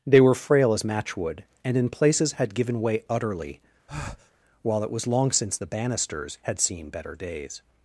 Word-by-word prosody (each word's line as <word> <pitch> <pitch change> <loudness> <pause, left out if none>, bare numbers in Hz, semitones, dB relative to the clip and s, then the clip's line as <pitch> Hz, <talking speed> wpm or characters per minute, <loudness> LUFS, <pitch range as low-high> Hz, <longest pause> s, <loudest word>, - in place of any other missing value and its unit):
They 135 0 +10
were 130 -1 +9
frail 130 -1 +4
as 105 - 0
matchwood, 105 -1 -5 0.2
and 130 0 -1
in 125 -1 +2
places 150 +3 +3
had 125 -7 -3
given 120 -1 -1
way 110 -1 -1
utterly, 105 - -4 1.0
while 110 -2 -1
it 110 - -5
was 115 +1 -4
long 130 +2 +2
since 100 - +2
the - - -5
banisters 115 +1 -4
had - - -5
seen 80 -5 0
better - - -10
days. - - -10
120 Hz, 175 wpm, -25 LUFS, 110-130 Hz, 1.0 s, They